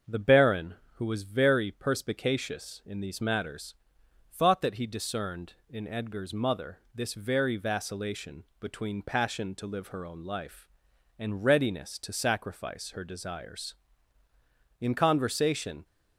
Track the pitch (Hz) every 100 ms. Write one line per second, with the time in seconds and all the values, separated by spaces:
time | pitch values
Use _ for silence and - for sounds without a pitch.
0 | - 110 101 135 135 92 85 92 - -
1 | 113 110 98 110 135 131 104 - - 131
2 | - 104 127 135 - - - - - 101
3 | 98 90 110 110 82 71 - - _ _
4 | _ _ _ - 170 185 131 107 117 107
5 | - 117 101 87 87 - _ 110 101 117
6 | 113 104 95 104 123 110 71 - _ 113
7 | 120 110 104 131 135 110 110 107 - 101
8 | 104 101 - 73 - _ 104 - 110 101
9 | - 123 117 - 101 92 101 101 92 92
10 | 87 82 87 98 78 - _ _ _ _
11 | _ - 110 98 117 147 127 85 67 -
12 | - - 123 110 101 - - - - -
13 | 90 90 95 85 - - - - _ _
14 | _ _ _ _ _ _ _ _ 123 123
15 | 160 156 120 - 151 147 - 76 - _
16 | _